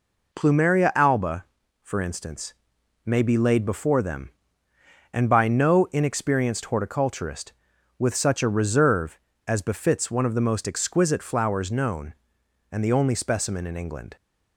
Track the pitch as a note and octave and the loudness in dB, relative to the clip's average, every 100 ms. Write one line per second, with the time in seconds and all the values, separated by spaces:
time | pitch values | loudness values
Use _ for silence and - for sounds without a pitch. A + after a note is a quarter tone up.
0 | _ _ _ - D3+ D3 E3 F#3 F3+ - | _ _ _ 0 2 4 4 4 2 4
1 | C#3+ B2 F2+ E2+ - _ _ _ - G2+ | 4 4 0 -4 -10 _ _ _ -6 -4
2 | F2+ F2 E2+ D2 - _ _ _ _ _ | -2 -6 -10 -10 -14 _ _ _ _ _
3 | - A#2+ A#2 A#2 A#2 A#2 G#2 G2 D3+ C#3 | -2 0 2 2 4 2 0 -2 0 0
4 | F#2 C#2 C2 _ _ _ _ _ _ - | 0 -6 -12 _ _ _ _ _ _ -20
5 | _ A#2 A#2+ A#2 A2+ A#2+ D3 F3+ F#3 C#3+ | _ -2 4 4 4 4 4 4 4 0
6 | D3 - - C3+ B2 A2 - A2+ G2+ - | -2 -2 0 0 0 -4 -4 -4 -2 -2
7 | C3+ - E2 D2 - _ _ _ _ _ | -2 -2 -8 -8 -16 _ _ _ _ _
8 | B2 - C#3+ C3 A#2+ G#2+ G#2 A#2+ D3+ G2 | -2 0 0 0 0 0 2 4 4 2
9 | D#2+ - _ _ - A2 A2+ G2+ E3+ C3+ | -2 -10 _ _ -4 -2 -2 -2 0 0
10 | - A#2+ B2+ A2+ A#2 G#2+ G#2 - - E3+ | -2 -2 0 0 0 -2 -4 -6 -2 0
11 | F3 D3 - B2+ A2 G2 F#2 A#2+ C3 E2 | 0 -2 -2 -2 0 -2 -2 -4 -4 -4
12 | D2 - _ _ _ _ _ G#2+ G#2+ B2+ | -10 -16 _ _ _ _ _ -4 0 2
13 | C3+ A#2 - A2 - F#2 F2 E2+ E2+ D2 | 2 -2 -2 -4 -2 -6 -6 -6 -8 -10
14 | A#1 - _ _ _ | -14 -20 _ _ _